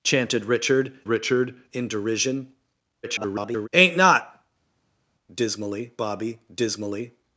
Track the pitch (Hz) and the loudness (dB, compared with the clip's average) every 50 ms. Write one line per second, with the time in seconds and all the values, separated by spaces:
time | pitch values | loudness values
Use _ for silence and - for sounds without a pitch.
0 | _ - - 135 123 - 123 117 101 107 123 117 - - 135 135 131 127 - - | _ 2 2 2 2 2 0 0 2 2 0 2 2 2 2 2 2 0 -8 -12
1 | _ 107 113 107 - - 131 123 127 123 - - _ _ - 127 123 110 110 104 | _ -2 0 0 2 2 2 2 2 0 -4 -16 _ _ -8 -6 -6 -4 -4 -4
2 | 101 113 113 107 - 135 131 135 131 - _ _ _ _ _ _ _ _ _ _ | -2 -2 -2 0 0 -2 -2 -4 -8 -12 _ _ _ _ _ _ _ _ _ _
3 | - - - 104 104 101 98 104 104 104 117 110 104 110 - 175 185 175 160 175 | -10 -8 -8 -6 -4 -4 -4 -4 -4 -4 -4 -4 -4 2 6 6 6 6 6 4
4 | 185 185 147 123 - - - _ _ _ _ _ _ _ _ _ _ _ _ _ | 6 6 6 4 0 -6 -20 _ _ _ _ _ _ _ _ _ _ _ _ _
5 | _ _ _ _ _ _ 92 - 120 110 104 104 104 101 101 104 123 120 _ - | _ _ _ _ _ _ -4 -4 -2 -2 -2 -6 -6 -8 -6 -8 -10 -12 _ -6
6 | 113 107 101 95 110 117 113 113 _ _ 90 - 120 110 98 101 107 104 101 101 | -4 -4 -4 -4 -6 -8 -8 -10 _ _ -4 -2 -2 -2 -2 -4 -6 -6 -6 -8
7 | 120 120 _ _ _ _ _ | -10 -12 _ _ _ _ _